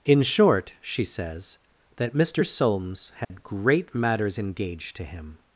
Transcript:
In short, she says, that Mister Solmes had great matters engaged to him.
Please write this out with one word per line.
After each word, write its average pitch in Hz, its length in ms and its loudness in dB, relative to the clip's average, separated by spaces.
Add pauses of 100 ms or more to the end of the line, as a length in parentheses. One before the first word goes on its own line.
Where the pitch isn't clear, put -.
In 143 200 6
short, 131 580 4
she - 220 -4
says, 82 560 -6 (380)
that 120 180 -4
Mister 165 280 2
Solmes 98 720 -2
had - 260 -12
great 127 500 0
matters 113 460 0
engaged 87 560 -8
to 92 80 -10
him. 78 340 -12 (180)